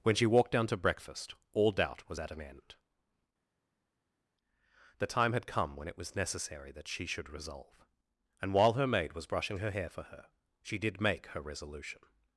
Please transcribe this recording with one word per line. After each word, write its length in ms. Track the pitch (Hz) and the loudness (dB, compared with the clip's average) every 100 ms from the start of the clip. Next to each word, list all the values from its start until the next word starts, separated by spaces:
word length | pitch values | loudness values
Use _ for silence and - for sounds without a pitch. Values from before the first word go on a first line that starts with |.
When 120 | 113 | 4
she 100 | 107 | 4
walked 260 | 117 120 - | 6 6 6
down 160 | 123 110 | 2 0
to 100 | 101 | 2
breakfast, 580 | 90 82 - 65 - - _ | 2 0 -8 -12 -14 -16 _
all 180 | - 107 | 4 4
doubt 360 | 98 78 60 - | 4 0 -2 -10
was 100 | 85 | -8
at 120 | 76 | -6
an 100 | 80 | -8
end. 340 | 71 67 _ - _ _ _ _ _ _ _ _ _ _ _ _ _ _ _ _ _ _ _ _ - _ | -12 -16 _ -20 _ _ _ _ _ _ _ _ _ _ _ _ _ _ _ _ _ _ _ _ -20 _
The 80 | 101 | -2
time 260 | 123 117 | 4 4
had 140 | 117 - | 2 -2
come 300 | - 78 69 | -2 -2 -4
when 120 | 80 | -10
it 80 | - | -10
was 180 | 90 | -6
necessary 560 | 98 90 90 - 76 69 | -2 -2 -2 -6 -10 -12
that 160 | 71 - | -14 -10
she 180 | - 87 | -8 -6
should 240 | - 76 | -6 -8
resolve, 500 | 76 78 71 - _ _ _ _ _ _ _ | -10 -10 -12 -16 _ _ _ _ _ _ _
and 120 | 98 | 2
while 220 | 98 113 | 6 6
her 120 | 117 131 | 6 2
maid 280 | 110 78 | 2 0
was 120 | 85 78 | -6 -4
brushing 320 | 92 - 98 | -2 -2 -4
her 120 | 107 | -4
hair 220 | 98 82 | -4 -6
for 140 | - | -10
her 220 | - 73 - _ _ _ - | -14 -18 -20 _ _ _ -10
she 100 | 104 | -2
did 220 | 110 95 | -2 2
make 280 | 107 87 - | 2 2 -4
her 120 | 87 | -8
resolution. 600 | 73 73 73 76 - - _ _ _ | -8 -10 -10 -10 -12 -14 _ _ _